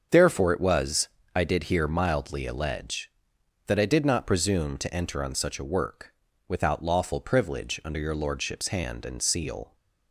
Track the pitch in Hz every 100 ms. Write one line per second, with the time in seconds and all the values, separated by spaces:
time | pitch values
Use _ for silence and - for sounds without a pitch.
0 | _ 165 180 - 90 87 92 82 67 76
1 | - _ _ 92 87 90 73 90 76 82
2 | 90 76 69 71 64 62 76 64 - -
3 | - _ _ _ _ _ - 104 107 156
4 | 143 120 - 95 92 95 73 69 - 87
5 | 85 69 67 67 73 - 69 90 57 _
6 | - _ _ _ _ 90 80 76 82 87
7 | - 71 - 131 98 65 57 - 80 76
8 | 76 76 76 71 - - - 95 65 58
9 | 60 60 - 87 73 53 - _ _ _
10 | _